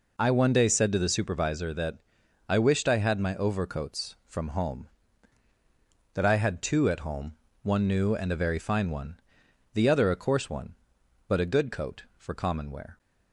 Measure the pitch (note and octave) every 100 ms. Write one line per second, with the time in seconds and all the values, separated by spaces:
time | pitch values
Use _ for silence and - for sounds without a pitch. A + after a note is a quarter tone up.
0 | _ - A#2 B2+ B2+ B2+ A#2 - A2 G2
1 | F2 - G2+ E2 D#2 D#2 E2+ D#2 E2 D#2+
2 | _ _ _ _ - G2+ A#2 D3 - A#2
3 | G#2+ G#2 F#2+ G2 G2+ F#2+ F2 - C#2+ -
4 | - - _ - D#2 E2 E2 C2+ D2+ _
5 | _ _ _ _ _ _ _ _ _ _
6 | _ - G2 G#2+ A2 F2 - D3+ B2 E2+
7 | D2+ C#2+ D2 - _ _ G2+ G2+ G2 F#2+
8 | G2 A2 F2+ E2+ E2+ E2 - G#2+ F#2 D2
9 | C#2+ E2+ _ _ _ _ _ A2 A#2+ D3+
10 | G2 F2+ - C3+ - C#2+ - - _ _
11 | _ _ _ F#2 F2 C3+ C#3 - C#2 -
12 | - _ - - F#2 D#2+ D2 C#2 - -
13 | _ _ _